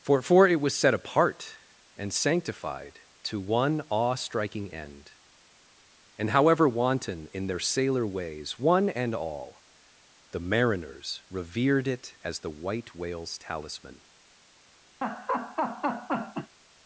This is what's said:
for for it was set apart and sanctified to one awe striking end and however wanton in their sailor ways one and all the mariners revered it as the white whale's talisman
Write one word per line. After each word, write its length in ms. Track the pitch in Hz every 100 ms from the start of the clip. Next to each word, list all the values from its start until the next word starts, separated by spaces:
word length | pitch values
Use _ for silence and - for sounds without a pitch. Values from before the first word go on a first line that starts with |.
for 220 | - 139
for 240 | - 180 190
it 120 | 165
was 140 | 139
set 220 | - 139
apart 640 | 117 - 143 165 - - - - - _
and 160 | - 101
sanctified 880 | - 143 175 143 104 78 69 71 - - -
to 160 | - 107
one 420 | 95 117 139 156 -
awe 240 | 107 120
striking 580 | 127 - 117 104 107 101
end 380 | 80 73 71 73 - _ _ _ _ _ _ _ _ _ -
and 140 | 107
however 360 | 139 151 160 151
wanton 600 | 113 123 131 - 87 78
in 120 | 95
their 140 | 95 90
sailor 480 | - - 135 131 110
ways 500 | 92 87 78 73 -
one 320 | 143 180 202
and 240 | 120 120
all 500 | 107 80 71 64 - - _ _ _ _ _ _
the 80 | 90
mariners 840 | 87 110 120 98 76 67 - - -
revered 580 | 92 85 98 131 139 131
it 300 | 123 - -
as 160 | 85 80
the 100 | 85
white 460 | 76 87 113 -
whale's 440 | 85 87 87 82 -
talisman 680 | - 80 76 - 69 64 - _ _ _ _ _ _ _ _ _ 233 - - 247 - - 247 - 285 - - 262 - - - _ - _